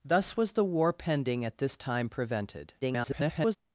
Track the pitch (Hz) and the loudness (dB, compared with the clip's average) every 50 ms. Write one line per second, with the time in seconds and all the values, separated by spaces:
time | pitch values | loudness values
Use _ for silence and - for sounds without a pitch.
0 | _ 135 165 190 196 - - 226 226 202 - 226 208 190 170 160 160 170 170 - | _ 4 2 2 2 0 0 -2 -2 0 2 0 0 2 2 2 2 2 2 0
1 | - 170 156 143 131 127 123 123 120 113 - - 139 131 - _ - 135 120 120 | -2 0 0 2 2 0 0 0 -2 -4 -2 -2 -4 -4 -4 _ -4 -2 0 0
2 | 120 117 - - 123 113 120 107 101 - - 78 76 - _ _ 135 127 127 120 | -2 -2 -2 -4 -2 -2 -2 -2 -2 -4 -8 -14 -14 -14 _ _ -4 -2 -2 -2
3 | 120 - 135 - 143 156 - - 156 226 208 _ _ _ | -2 -4 -2 -2 -2 -2 0 0 0 0 0 _ _ _